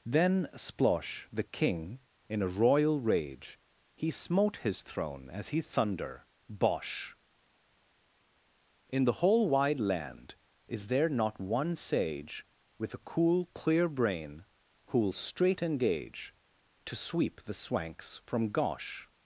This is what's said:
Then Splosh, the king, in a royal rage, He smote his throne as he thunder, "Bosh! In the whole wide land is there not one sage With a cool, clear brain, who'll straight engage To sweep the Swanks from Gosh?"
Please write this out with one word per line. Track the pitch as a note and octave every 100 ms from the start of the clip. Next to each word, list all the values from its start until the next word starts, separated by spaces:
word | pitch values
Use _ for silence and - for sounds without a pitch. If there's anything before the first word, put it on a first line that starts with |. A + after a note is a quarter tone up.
Then | A#2+ C#3+ F3+ F#3+ F3
Splosh, | - - - A#2 E2+ - - -
the | A2
king, | - - D3+ E2+ D#2+ B2+ _ _ _
in | G#2+
a | F#2+
royal | F#2 A#2 C#3+ D3+ D3+
rage, | A2+ F#2 D2 C2 - - _ _ _
He | _ D#3+
smote | - - - G#3 -
his | A2 F#2
throne | - - D#2+ C#2 C2
as | F2 -
he | D#3
thunder, | - - G#2+ F2 C#2+ C2 _ _ -
"Bosh! | G#2 A2 D#2+ - - - - _ _ _ _ _ _ _ _ _ _ _ _ _ _ _ _ _
In | C3
the | B2+ A#2
whole | F#3 A3+ G3+
wide | C#3 C#3 D3
land | G2+ F2+ C#2+ A#1+ B1 - _ _ -
is | A2+ G2+
there | C3 D#3+
not | C3 A2 -
one | F#2+ A#2 D#3+
sage | E3 - C3 E2+ C#2+ D2 - - _ _ _
With | A2
a | -
cool, | - - E3+ F3+ F3
clear | - - D#3+ E3+
brain, | C3+ A2+ F2 D2+ D2+ - _ _ _ _
who'll | B2 G#2
straight | - - - F3+ F#3
engage | E3+ C#3+ A#2+ D#2+ A#1 - - _ _ _ _ _
To | -
sweep | - - E3+ D3 -
the | -
Swanks | G2+ - G#2+ E2 - - -
from | - A#2+ A2
Gosh?" | G#2+ A#2+ C2+ - - - _